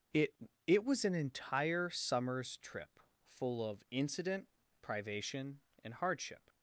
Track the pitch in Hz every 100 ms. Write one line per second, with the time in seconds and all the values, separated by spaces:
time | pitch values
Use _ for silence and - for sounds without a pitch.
0 | _ 151 151 _ 117 _ - 196 240 262
1 | 202 175 139 - - 135 156 170 175 -
2 | - 123 123 127 123 - - 104 - _
3 | _ _ _ - 127 120 110 104 - 123
4 | 143 - 175 190 - _ _ _ - 107
5 | 104 104 - 139 135 139 _ _ 110 117
6 | 185 175 - - _ _